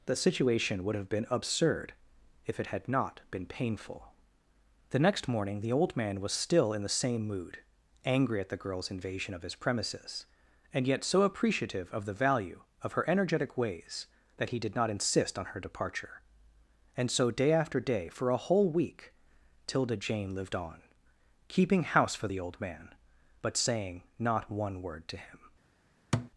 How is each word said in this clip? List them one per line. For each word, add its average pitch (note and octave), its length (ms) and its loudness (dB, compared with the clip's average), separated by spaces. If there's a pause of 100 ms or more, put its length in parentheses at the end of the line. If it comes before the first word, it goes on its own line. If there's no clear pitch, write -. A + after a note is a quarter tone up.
The B2+ 80 2
situation A#2 680 2
would G#2 120 0
have G2 140 -6
been G#2+ 200 0
absurd - 640 0 (540)
if - 120 -4
it G#2+ 80 -4
had - 200 -6
not A#2+ 420 -2
been F#2+ 160 -6
painful. - 680 -6 (760)
The C3 100 2
next F#3+ 280 4
morning G#2 340 0
the A2+ 100 -2
old D3 240 2
man G2+ 260 -2
was G2 120 -2
still C3 400 2
in G#2 80 -2
the G2+ 80 -4
same A#2 380 0
mood, F#2+ 320 -6 (440)
angry B2+ 360 2
at F#2+ 100 -6
the G2+ 80 -4
girl's F#2 320 -6
invasion F#2+ 460 -6
of F2 80 -10
his F2+ 100 -8
premises, - 720 -4 (480)
and B2+ 140 2
yet C3+ 160 2
so - 180 4
appreciative F#3+ 720 0
of G#2+ 120 -4
the G2+ 120 -4
value A#2+ 460 2 (180)
of - 120 -4
her - 140 2
energetic E3 500 2
ways G#2+ 500 -4 (300)
that A#2 120 -2
he A#2+ 100 -2
did A2 140 -2
not A#2 160 2
insist - 480 2
on F#2+ 80 -4
her - 140 -8
departure. - 640 -8 (720)
And B2 140 0
so B2 180 4
day C3 220 2
after D#3 280 2
day, G2+ 300 -2
for B2+ 220 -2
a B2 60 2
whole F#3 340 4
week, D3 420 -2 (540)
'Tilda B2 300 0
Jane G2+ 360 -2
lived F#2+ 220 -6
on, E2+ 260 -6 (680)
keeping F#3 360 4
house C3 320 4
for - 120 -4
the F#2+ 140 -2
old F2 200 -8
man, E2 360 -8 (460)
but A2+ 160 -2
saying G2 460 -2 (160)
not A2+ 320 0
one G2+ 320 -4
word E2 240 -8
to G2 100 -10
him. - 320 -20 (880)